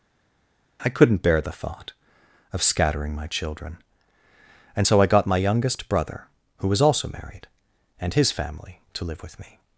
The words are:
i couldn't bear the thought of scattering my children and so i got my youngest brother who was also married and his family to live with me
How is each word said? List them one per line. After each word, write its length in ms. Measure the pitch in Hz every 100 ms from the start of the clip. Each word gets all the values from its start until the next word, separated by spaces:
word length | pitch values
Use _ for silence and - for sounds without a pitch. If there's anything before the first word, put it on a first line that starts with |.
| _ _ _ _ _ _ _ _
i 60 | -
couldn't 340 | - 131 110
bear 180 | 87 80
the 100 | 80
thought 420 | - - - - _ _ _ _ _ _
of 100 | 92
scattering 520 | - - 78 76 76
my 120 | 76 76
children 500 | - 78 78 76 85 _ _ _ _ _ _ _ - _
and 120 | -
so 160 | 98 104
i 60 | 98
got 200 | 104 95
my 100 | 92
youngest 520 | 98 113 123 - -
brother 380 | 92 78 - - _ _ _
who 120 | 98
was 120 | 101
also 280 | 147 139 -
married 380 | - - - - _ _ _ _ _
and 140 | 87
his 180 | 147 135
family 480 | - 73 76 - 87 _
to 120 | -
live 160 | 85 80
with 180 | - -
me 200 | - _ _